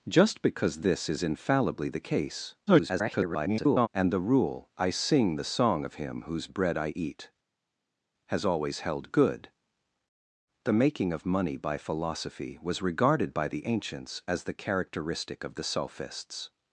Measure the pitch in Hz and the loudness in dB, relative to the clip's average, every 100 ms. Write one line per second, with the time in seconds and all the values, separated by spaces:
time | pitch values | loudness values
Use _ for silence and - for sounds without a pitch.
0 | - 147 214 - - - 98 78 92 80 | 4 6 6 4 -2 2 0 2 2 2
1 | - 78 85 76 - 135 101 - 73 80 | -2 -2 0 -2 2 2 2 0 -4 -4
2 | - 151 - - - - - 170 - 92 | -2 -2 -2 -6 -12 -10 6 6 6 0
3 | 107 - 92 80 80 107 147 123 117 98 | 0 0 0 0 0 2 4 4 2 2
4 | 92 95 92 131 82 65 - - 92 - | 2 2 2 2 2 -2 -12 -2 -2 0
5 | - 151 101 76 71 - 120 82 67 - | 2 4 4 0 -4 2 2 2 -4 -8
6 | 71 62 78 82 - - 90 78 78 87 | -8 -8 -6 -6 -6 -2 0 0 -4 -4
7 | 78 - - _ _ _ _ _ _ _ | -6 -6 -20 _ _ _ _ _ _ _
8 | _ _ _ - 101 82 73 71 90 73 | _ _ _ -2 0 0 -2 -4 -4 -6
9 | - - 120 60 - _ _ _ _ _ | -2 2 2 0 -14 _ _ _ _ _
10 | _ _ _ _ _ _ - 110 139 - | _ _ _ _ _ _ 0 4 2 2
11 | 95 80 92 92 87 67 78 73 - 80 | -2 -2 0 0 0 -4 -4 -6 -4 -4
12 | 82 80 73 - 65 71 82 85 92 80 | -4 -6 -8 -8 -12 -8 -6 -2 -4 2
13 | 127 151 78 76 76 73 - 113 - 69 | 2 2 0 -2 -2 -4 -2 -2 -4 -10
14 | 64 - - 87 - - - 95 90 92 | -10 -12 -4 -4 -4 -8 -2 -2 -2 -6
15 | 78 82 - - 67 62 69 - 67 - | -4 -6 -8 -8 -10 -8 -4 -4 -6 -8
16 | 67 - - - - _ _ | -10 -10 -14 -14 -14 _ _